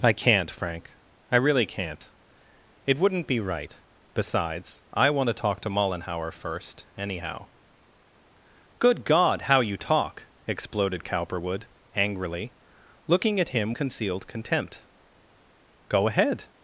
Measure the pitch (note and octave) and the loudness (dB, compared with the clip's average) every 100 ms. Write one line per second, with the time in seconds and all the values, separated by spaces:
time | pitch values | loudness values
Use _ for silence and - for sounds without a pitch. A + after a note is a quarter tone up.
0 | B2 A2+ B2+ G#2 E2+ - F2+ E2 - - | 4 4 4 4 2 -6 -6 -6 -12 -20
1 | _ _ _ B2 C3+ C#3 G#2 - - D2+ | _ _ _ 2 4 2 0 -4 -6 -8
2 | - _ _ _ _ - _ _ - C3+ | -16 _ _ _ _ -20 _ _ 0 2
3 | F#3+ F#3 D3 A#2+ G2 E2 D2 - _ _ | 2 0 -2 -2 0 -4 -6 -16 _ _
4 | _ - - G#2+ E2 E2 - - _ - | _ -4 0 0 -2 -4 -8 -16 _ 2
5 | C3+ C#3+ B2+ A2 G#2+ G2 G#2+ G2+ G2 F2 | 4 4 0 0 -2 -2 -2 0 0 -2
6 | F2 E2+ D#2+ - E2+ E2 - - - - | -6 -6 -6 -6 -8 -8 -10 -16 -16 -10
7 | G2+ F2+ E2 D#2 - _ _ _ _ _ | -6 -6 -8 -10 -14 _ _ _ _ _
8 | _ _ _ _ _ - _ _ B3 F#3 | _ _ _ _ _ -20 _ _ 2 2
9 | G#2+ D#3+ F3 F#2+ - C3+ A2+ G2 - D#3 | 4 4 4 2 2 2 2 -4 0 2
10 | E2+ - - _ - G2 - G#2 G2 F2+ | 2 -8 -20 _ -8 -6 -4 0 0 0
11 | - F2 E2+ F2+ F2 G2 - _ _ G#2 | -4 -4 -2 -4 -4 -6 -8 _ _ 0
12 | G2+ G2 F2 F2 A2+ _ _ - - - | 0 0 -4 -6 -8 _ _ -20 -20 -16
13 | - F3+ A3 G#3 F3 A#2+ G#2 A#2 C#3 - | 0 2 2 0 0 0 0 -2 -4 -2
14 | G#2 F#2 - A2+ - D#3+ F#2 - - _ | -2 -4 -6 -10 -2 -2 -2 -12 -20 _
15 | _ _ _ _ _ _ _ _ _ G2 | _ _ _ _ _ _ _ _ _ 2
16 | G#2+ G#2+ B3+ A#3+ - _ | 4 2 2 0 -10 _